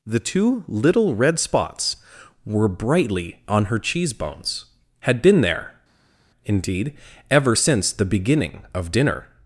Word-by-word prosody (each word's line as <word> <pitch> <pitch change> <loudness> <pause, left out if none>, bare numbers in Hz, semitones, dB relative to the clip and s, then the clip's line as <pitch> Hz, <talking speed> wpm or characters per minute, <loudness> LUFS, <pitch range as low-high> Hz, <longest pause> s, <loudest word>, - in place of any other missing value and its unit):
The 115 +2 -1
two 215 - 0
little 180 - +2
red 165 0 +2
spots - - -1 0.5
were 105 +1 +1
brightly 100 - -2
on 105 +1 +2
her 115 +3 -2
cheese 170 - -2
bones, - - -6 0.3
had 125 -2 0
been 190 -1 +7
there, - - -2 0.7
indeed, 100 - -3 0.4
ever 135 -5 +5
since 110 -4 +3
the 105 - -2
beginning 105 +2 -1
of 90 -2 -6
dinner. - - 0
115 Hz, 135 wpm, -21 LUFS, 100-160 Hz, 0.7 s, been